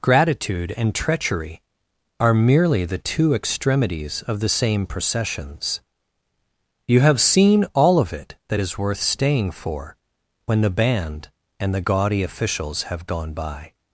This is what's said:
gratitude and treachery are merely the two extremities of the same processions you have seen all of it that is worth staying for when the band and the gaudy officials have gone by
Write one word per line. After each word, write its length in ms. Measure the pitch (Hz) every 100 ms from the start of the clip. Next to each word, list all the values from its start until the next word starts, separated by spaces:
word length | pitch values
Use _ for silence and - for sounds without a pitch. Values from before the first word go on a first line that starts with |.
gratitude 720 | - 127 165 151 - 90 87
and 200 | 113 113
treachery 680 | - - 160 - 87 78 82 _ _ _ _ _ _
are 140 | 117
merely 520 | 110 117 143 175 113
the 120 | 87 95
two 380 | - - 160
extremities 880 | 120 - - 139 135 107 82 76 -
of 140 | - 104
the 100 | 107
same 400 | - 117 104 95
processions 920 | 95 - 117 113 - 73 76 - - _ _ _ _ _ _ _ _ _ _ -
you 140 | 123
have 180 | 147 135
seen 460 | - 190 202 208 202
all 240 | 135 156 180
of 140 | 95
it 240 | 76 71 - _
that 140 | 104
is 180 | 95 -
worth 240 | 101 101
staying 520 | - - 135 143 95
for 440 | - 95 76 71 - _ _ _ _
when 160 | - 110
the 80 | 104
band 600 | 90 123 117 80 76 - _ _ _
and 140 | 98
the 80 | 95
gaudy 440 | 90 95 101 104
officials 600 | 90 - 110 - 76 73
have 240 | - 85 82
gone 260 | 85 80
by 420 | 78 78 71 78 _ _